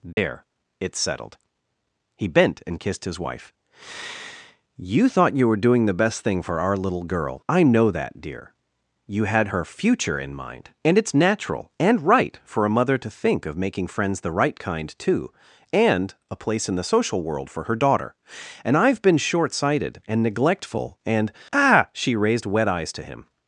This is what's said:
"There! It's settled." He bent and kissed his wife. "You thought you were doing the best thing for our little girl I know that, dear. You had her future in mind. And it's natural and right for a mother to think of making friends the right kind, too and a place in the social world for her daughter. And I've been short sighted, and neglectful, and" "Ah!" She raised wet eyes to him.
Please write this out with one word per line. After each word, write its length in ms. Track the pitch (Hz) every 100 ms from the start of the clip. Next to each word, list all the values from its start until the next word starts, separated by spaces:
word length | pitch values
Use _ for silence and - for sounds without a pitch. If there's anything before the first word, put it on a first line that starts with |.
"There! 420 | 87 87 85 62 _ _ _ _
It's 200 | 95 -
settled." 380 | 92 64 53 - _ _ _ _ _ _ _
He 120 | _ 98
bent 340 | 78 156 -
and 140 | - 85
kissed 260 | 104 92
his 140 | 98 82
wife. 340 | 71 62 - _ _ _ - - - - - - - _ _
"You 320 | - 90 135 254
thought 280 | 190 170
you 120 | 139 120
were 200 | 110 120
doing 180 | 123
the 160 | 110 90
best 220 | 113 -
thing 180 | 113 92
for 180 | 82 82
our 160 | 92
little 280 | 98 95 90
girl 400 | 87 90 71 65 -
I 140 | 175
know 300 | 156 113 113
that, 280 | 82 65 -
dear. 340 | 76 60 - _ _ _ _ _
You 200 | - 101
had 240 | 104 110 104
her 180 | 95
future 540 | 80 - 208 247 - 71
in 160 | 69
mind. 360 | 69 127 127 - _
And 120 | 156 196
it's 180 | 220
natural 560 | 143 175 208 - 67 - _
and 260 | 170 240 147
right 320 | 240 - -
for 200 | _ -
a 100 | 104
mother 220 | 110 123 131
to 140 | 107
think 340 | - 226 123
of 120 | 80 76
making 320 | 95 101 87
friends 320 | - 98 95
the 100 | 90
right 260 | 85 139 -
kind, 400 | - 80 78 -
too 340 | - 143 64 _ _ _ _
and 440 | 190 226 92 98 - _
a 60 | -
place 300 | - 110 -
in 100 | 90
the 120 | 90
social 320 | 226 240 98
world 300 | 80 71 69
for 140 | -
her 100 | 78
daughter. 400 | 113 139 127 - _ _ - - -
And 100 | -
I've 280 | 151 240 240
been 160 | 190 156
short 340 | - 170 156
sighted, 480 | - 143 147 73 - -
and 160 | 113
neglectful, 760 | 113 104 147 190 - 117 123 -
and" 260 | - 110 110 - -
"Ah!" 360 | 285 277 196 -
She 220 | - -
raised 320 | 113 104 117 104
wet 200 | 104 107
eyes 240 | 87 80
to 100 | -
him. 240 | 69 60 - _